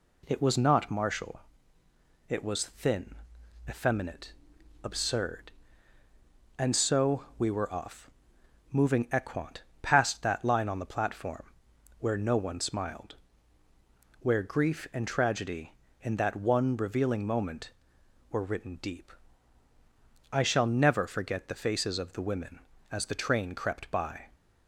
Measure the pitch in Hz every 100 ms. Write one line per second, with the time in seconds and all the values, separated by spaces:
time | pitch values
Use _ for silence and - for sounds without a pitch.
0 | _ _ - 139 135 127 131 135 - 104
1 | 107 - - - - - _ _ _ _
2 | _ _ _ 127 107 101 - - 143 98
3 | - - - - - - - - 131 107
4 | 87 - - - - - - - 104 -
5 | - 120 90 - - - - - _ -
6 | - - - - - - 131 120 - 139
7 | 135 139 - - 113 104 104 90 - -
8 | - _ _ _ - - - 135 139 131
9 | 120 131 - 98 80 - - - - 143
10 | 127 - 117 98 120 117 104 95 90 -
11 | 110 - 95 78 - - _ _ - -
12 | 117 104 107 120 92 87 - 104 87 78
13 | - - _ _ _ _ _ _ _ _
14 | _ - 127 113 95 147 151 151 - 127
15 | 113 - 120 107 95 82 80 - _ _
16 | 120 110 104 101 101 123 131 120 107 123
17 | 131 113 101 113 95 80 - _ _ _
18 | - - - 110 95 104 - 87 101 85
19 | - - - _ _ _ _ _ - _
20 | - - _ 139 127 139 117 120 147 120
21 | 87 - 95 95 - - 113 107 107 92
22 | 87 - 95 95 78 - - - _ 104
23 | - 104 - 120 92 90 - - - 95
24 | 82 - - - _ _